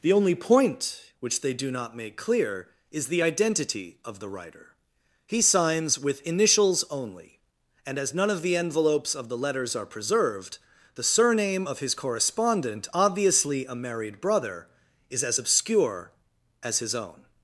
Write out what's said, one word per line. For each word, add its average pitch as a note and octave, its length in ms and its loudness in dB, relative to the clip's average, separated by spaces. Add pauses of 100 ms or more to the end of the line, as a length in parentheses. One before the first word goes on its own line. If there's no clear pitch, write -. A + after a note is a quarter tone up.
The F3 120 4
only G3 200 4
point A3 680 2 (180)
which - 220 -4
they C3+ 120 -2
do C3 160 -6
not A#2+ 260 -8
make A2+ 220 -12
clear A2+ 520 0 (200)
is D3+ 180 -6
the E3+ 140 0
identity D#3+ 840 -2
of F#2+ 140 -10
the G2+ 100 -10
writer. E2+ 380 -14 (600)
He A3+ 140 0
signs D#3+ 580 2
with C#3 260 -2
initials F#3+ 640 4
only, G2+ 500 -10 (460)
and C3+ 120 -6
as C#3 160 -4
none G3 160 0
of F#3 120 -2
the F3 140 0
envelopes D#3 580 0
of B2+ 140 -8
the A#2+ 100 -6
letters C3 380 -4
are G#2 100 -4
preserved, G#2+ 720 -2 (380)
the B2+ 80 -8
surname G#3 640 2
of C#3 140 -6
his C3+ 160 -4
correspondent B2+ 960 -2
obviously F3 720 2
a B2+ 100 -10
married A2+ 440 -8
brother A#2+ 480 -2 (420)
is B2+ 140 -4
as A#2+ 160 0
obscure A#2+ 720 0 (500)
as A#2 180 -4
his A2+ 140 -4
own. G2+ 320 -10 (200)